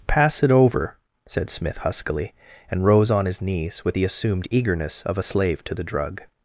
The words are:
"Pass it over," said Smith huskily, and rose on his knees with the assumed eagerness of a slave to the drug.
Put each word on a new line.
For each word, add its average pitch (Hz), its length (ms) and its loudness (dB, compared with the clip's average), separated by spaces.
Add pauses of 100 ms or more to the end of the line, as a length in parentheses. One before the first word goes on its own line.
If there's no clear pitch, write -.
"Pass - 360 2
it 135 80 4
over," 131 440 4 (320)
said - 220 -4
Smith - 280 -4
huskily, - 560 -4 (360)
and 92 160 -2
rose 107 260 6
on 101 140 2
his 92 160 -4
knees 87 440 -6
with 90 100 0
the 92 120 0
assumed 92 460 -2
eagerness 92 520 -2
of 98 160 -2
a 92 40 -2
slave 92 440 -2
to - 100 -8
the 90 100 -6
drug. 78 380 -6 (220)